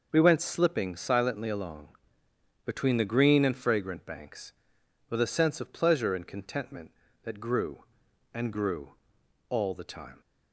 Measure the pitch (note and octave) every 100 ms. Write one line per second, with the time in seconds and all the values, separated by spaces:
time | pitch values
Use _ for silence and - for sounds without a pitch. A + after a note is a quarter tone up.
0 | _ D#3 E3 D#3+ - - E3+ - F#2+ G#2
1 | - B2 B2 G#2 A2+ G#2 F2+ D2+ D2 _
2 | _ _ _ _ _ _ - - C3+ A#2+
3 | G2+ A#2 C#3+ D3 C#3 C3 B2 G#2+ F#2 E2+
4 | - D2+ D2+ - - _ _ _ _ _
5 | _ A#2 A#2 - D#3+ - A#2+ - E3 D3+
6 | A2 F#2 F2 G2 - C#3+ B2+ A#2 D#2+ _
7 | _ _ A2+ G#2+ A2+ A#2+ E2 C#2 _ _
8 | _ _ _ A#2 A#2+ G#2 G2+ E2 C#2 _
9 | _ _ _ _ _ A#2+ G2 F2+ F2 F2
10 | C2+ C2 _ _ _